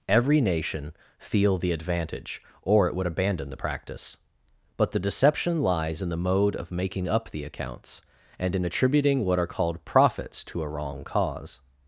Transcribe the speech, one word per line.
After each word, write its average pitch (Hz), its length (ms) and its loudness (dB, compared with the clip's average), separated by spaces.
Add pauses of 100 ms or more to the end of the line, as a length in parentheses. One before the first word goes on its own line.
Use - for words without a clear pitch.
Every 127 340 4
nation 80 520 -2 (240)
feel 98 400 2
the 90 140 0
advantage, 82 720 -4 (200)
or 98 260 4
it - 80 -2
would 90 120 0
abandon 85 420 -2
the 67 80 -8
practice: - 640 -8 (600)
but 107 140 2
the 104 80 0
deception 151 600 2
lies 82 400 0
in 92 80 -2
the 82 80 -2
mode 95 380 2
of - 160 -8
making 90 360 -2
up 104 220 -2
the 73 140 -6
accounts, - 580 -10 (380)
and 90 160 0
in 90 100 0
attributing 131 600 2
what 90 140 2
are 87 80 0
called 85 380 -2
profits - 600 2
to - 180 -6
a 76 60 -4
wrong 71 340 -6
cause. 78 580 -2 (260)